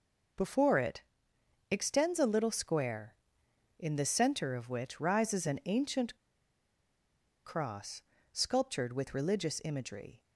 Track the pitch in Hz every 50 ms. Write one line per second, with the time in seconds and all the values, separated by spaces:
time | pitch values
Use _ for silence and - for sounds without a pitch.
0 | _ _ _ _ _ _ _ - 190 - - 262 285 285 214 139 123 - - -
1 | _ _ _ _ _ _ _ _ _ _ _ _ _ _ 202 202 - - - 277
2 | 302 349 359 339 294 226 208 220 220 226 - - - - 165 151 131 123 110 107
3 | 107 113 _ _ _ _ _ _ _ _ _ _ _ _ _ _ - 156 151 143
4 | 143 - - - 233 269 285 - 165 135 127 123 120 123 123 120 127 - - -
5 | 143 170 196 220 226 214 208 190 165 156 139 - - 175 196 247 285 - - 269
6 | 247 226 - _ _ _ _ _ _ _ _ _ _ _ _ _ _ _ _ _
7 | _ _ _ _ _ _ _ _ _ - - 170 147 120 104 101 - - - -
8 | _ _ _ _ _ _ _ - - - - 254 262 262 - - 123 120 123 135
9 | 135 - - 135 139 170 208 202 - 156 - - - 160 147 139 117 - 101 98
10 | - - - - _ _ _